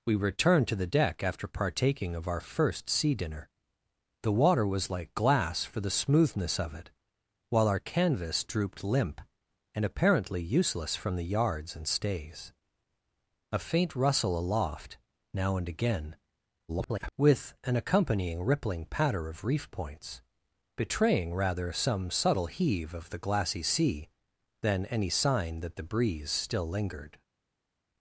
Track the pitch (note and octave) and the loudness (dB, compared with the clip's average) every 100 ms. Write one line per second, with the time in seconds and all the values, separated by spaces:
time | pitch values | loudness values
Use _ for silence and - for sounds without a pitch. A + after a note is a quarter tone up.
0 | - G#2+ G2+ - E3 F3 A2+ G#2 F2+ C#3+ | 2 2 2 2 6 6 4 0 0 2
1 | B2+ - F#2+ - - - F#2+ - C3 C#3 | 2 0 -4 -2 -8 -2 -2 2 0 0
2 | F#2 E2+ E2+ E2+ - - C#3+ - - - | -4 -2 -2 -4 -4 0 0 0 -4 0
3 | D3+ B2+ D#2+ D2+ - _ _ _ _ _ | 0 0 -4 -6 -12 _ _ _ _ _
4 | _ _ A2+ G#2+ D#3+ D#3 G#2 F#2+ - F2+ | _ _ 0 4 4 4 2 0 -2 -4
5 | E2 - A#2 C#3 D#2+ E2 - A2+ G2 - | -6 0 4 4 2 -4 -6 -4 -2 -2
6 | - D3+ E3 G#2+ E2+ - D#2+ D2+ - _ | 4 4 4 2 -2 -2 -4 -6 -14 _
7 | _ _ _ _ _ A2+ G#2+ F#2+ - - | _ _ _ _ _ 4 4 2 -2 0
8 | F3+ A2 E2 - - A2+ G2 - G2 C3 | 2 0 -2 -4 -2 -2 -2 -4 0 2
9 | F#2 - - _ _ _ _ G#2+ G#2 - | 0 -4 -18 _ _ _ _ -4 -2 2
10 | F#3 D#3 F#2+ F#2+ E2+ C#3 F3+ E2+ D#2 - | 2 2 0 -6 0 2 2 -2 -6 -4
11 | G2 F2+ F2 G#2 A#2 D#2 D#2 D#2+ D2+ - | -2 -2 -2 0 0 -2 -8 -8 -4 -2
12 | G#2 F2+ D2+ - - _ _ _ _ _ | -2 -4 -8 -14 -18 _ _ _ _ _
13 | _ _ _ _ _ G#2+ - E3 F3 B2+ | _ _ _ _ _ -6 0 0 0 2
14 | C3+ C#3 G#2 E2+ F2 A2 E2+ D2 - - | 2 2 0 0 0 0 0 -4 -14 -20
15 | _ _ _ F#2+ F#2+ F#2+ E2+ E2 A#2+ G2 | _ _ _ -2 0 0 -2 -2 -2 -2
16 | D#2 D#2+ _ _ _ _ - E2 - G#2+ | -4 -12 _ _ _ _ -6 -4 -2 -6
17 | - - D3 C#3 - - - B2 - G3 | -6 4 6 6 0 -8 -2 0 2 2
18 | D#3 G#2 F2+ E2 F#2+ C#3+ A2 E2+ D#2 - | 4 2 0 -2 0 0 0 -4 -4 0
19 | D3+ F#2 D#2+ D#2 A2 D3 - - D2+ D2 | 0 0 -4 -4 -2 -2 -4 -8 -8 -8
20 | - - _ _ _ _ _ - A#2 - | -14 -16 _ _ _ _ _ -6 -4 2
21 | A3+ C#3 E2 F2 F#2+ F2+ F2 - - G2+ | 4 4 2 0 0 0 -2 -2 0 0
22 | F2+ - F3+ G2+ E2+ - F3 F2+ D#2+ E2+ | -2 0 2 2 0 0 0 0 -2 -8
23 | - F2+ G2 G2+ F#2+ F2 D#2+ - D#3+ D2+ | -10 -8 -2 0 0 -4 -2 0 0 0
24 | D2+ _ _ _ _ _ A2 F#2+ G2 A#2 | -10 _ _ _ _ _ 0 0 0 0
25 | F#2 - C#3+ B2+ E2 E2 E2 - D#2 A2 | 0 0 2 0 -2 -4 -6 -8 -4 0
26 | A#2 D#2+ D2+ - - G#2+ E2 G2 G2+ D2 | 0 0 -4 -6 -2 -4 -2 -2 -2 -4
27 | D2+ - _ _ _ _ _ _ _ _ | -14 -18 _ _ _ _ _ _ _ _